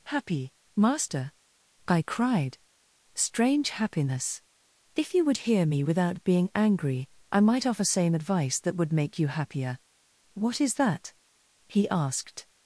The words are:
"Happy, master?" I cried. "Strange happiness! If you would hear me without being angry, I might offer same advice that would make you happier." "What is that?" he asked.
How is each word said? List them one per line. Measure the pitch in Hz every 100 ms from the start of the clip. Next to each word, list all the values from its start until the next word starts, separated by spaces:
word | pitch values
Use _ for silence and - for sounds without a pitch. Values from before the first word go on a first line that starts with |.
"Happy, | - 285 - 156 131 _ _
master?" | - 220 294 - 139 135 _ _ _ _ _ -
I | 170
cried. | - - 240 220 131 - _ _ _ _ _
"Strange | - - - 240 294 277
happiness! | - 220 165 139 131 - - _ _ _ _ _
If | - 302
you | 359
would | 302 269
hear | - 214
me | 160 143
without | 143 170 175 185
being | - 180 180
angry, | 202 214 196 139 127 135 - _
I | 202
might | 214 247
offer | 254 220
same | 196 190 170
advice | 165 156 190 135 -
that | 175
would | 175 160
make | 160 147 -
you | 147
happier." | 151 143 139 131 127 _ _ _ _ _
"What | - 226 240
is | 285
that?" | - 254 160 - _ _ _ _ _ _
he | 208 208
asked. | 185 139 - - - - _